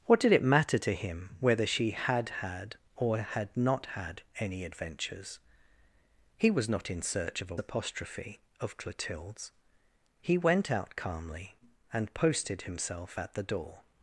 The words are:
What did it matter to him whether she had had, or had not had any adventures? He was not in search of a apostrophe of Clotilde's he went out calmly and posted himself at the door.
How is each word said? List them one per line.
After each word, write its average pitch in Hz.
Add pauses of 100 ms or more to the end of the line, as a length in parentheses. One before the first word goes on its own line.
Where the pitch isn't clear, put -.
What 226
did 240
it 175
matter 139
to -
him 90
whether 117
she 110
had 120
had, 95 (200)
or 113
had 107
not 127
had 87 (180)
any 92
adventures? 85 (1000)
He 226
was 131
not 107
in 87
search -
of 90
a 87
apostrophe - (180)
of -
Clotilde's - (680)
he 175
went 185
out 101
calmly 82 (360)
and 110
posted -
himself 87
at 90
the 104
door. 82 (180)